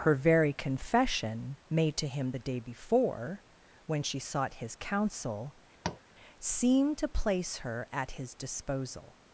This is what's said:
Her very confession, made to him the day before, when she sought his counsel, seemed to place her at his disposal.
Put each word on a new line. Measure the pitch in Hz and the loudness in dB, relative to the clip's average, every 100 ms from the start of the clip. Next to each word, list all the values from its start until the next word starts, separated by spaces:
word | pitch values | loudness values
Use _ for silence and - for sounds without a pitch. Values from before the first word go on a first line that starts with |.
Her | 160 | 4
very | 139 156 165 151 | 6 6 8 6
confession, | 143 139 135 - 233 254 - 110 113 120 143 - | 2 -2 -2 2 4 4 0 -2 -4 -6 -10 0
made | 160 160 - | 2 2 0
to | 147 | -4
him | 139 127 | -2 -2
the | 123 | -2
day | 139 123 | -4 -4
before, | 113 120 - 240 226 - 123 202 - - - - - | -6 -14 2 2 2 -2 -8 -10 -14 -20 -20 -16 -4
when | 151 | -2
she | - 139 | -2 -6
sought | - 143 135 - | -4 -2 -2 -4
his | 117 - | -10 -10
counsel, | - 202 214 - 127 104 135 - - - - - _ - - - | -4 0 0 -2 -6 -6 -8 -12 -20 -10 -8 -8 _ -20 -20 -10
seemed | - - 247 262 277 302 | -6 0 4 4 4 0
to | 302 | 0
place | - 220 185 175 - | 2 2 0 -2 -8
her | 127 117 - | -6 -6 -4
at | 139 131 | -4 -4
his | - 127 | -6 -10
disposal. | - 135 - - 135 131 - - - _ | -10 -10 -8 -4 -4 -4 -10 -16 -20 _